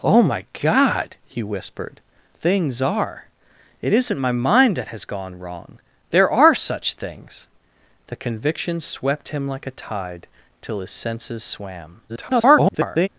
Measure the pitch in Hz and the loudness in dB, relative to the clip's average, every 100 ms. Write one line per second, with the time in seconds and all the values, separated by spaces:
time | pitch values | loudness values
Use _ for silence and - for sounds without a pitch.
0 | - 214 180 98 - - 147 240 269 90 | 6 6 6 0 -6 -2 0 4 2 0
1 | - - _ 120 104 101 - - - - | -6 -12 _ -6 -4 -4 -6 -10 -10 -12
2 | _ _ _ _ 170 196 160 120 131 214 | _ _ _ _ 0 2 0 0 -2 0
3 | 117 - - _ _ _ _ _ 131 220 | -4 -6 -20 _ _ _ _ _ 2 2
4 | 240 156 131 123 127 220 262 147 110 107 | 2 0 0 0 2 4 4 2 -6 -10
5 | - 98 95 90 87 87 - - _ _ | -8 -8 -8 -10 -10 -10 -12 -20 _ _
6 | _ 175 196 160 254 - - 110 - - | _ 2 4 8 6 6 0 -2 -6 -6
7 | 95 76 - - - _ _ _ _ _ | -10 -10 -14 -16 -16 _ _ _ _ _
8 | - 120 123 110 139 160 - 170 - - | -12 -8 -6 -2 -2 -2 -4 -4 -4 -4
9 | 135 151 - 147 139 135 131 - - 104 | -2 -4 -4 -6 -4 -6 -10 -12 -8 -6
10 | 90 87 - _ _ _ - 107 92 - | -6 -10 -16 _ _ _ -8 -6 -6 -6
11 | 117 113 - 117 - - 101 90 80 90 | -6 -6 -6 -4 -4 -4 -8 -12 -14 -20
12 | _ - - 254 233 302 156 - 120 - | _ -12 -2 4 6 6 6 2 0 2
13 | 190 | 0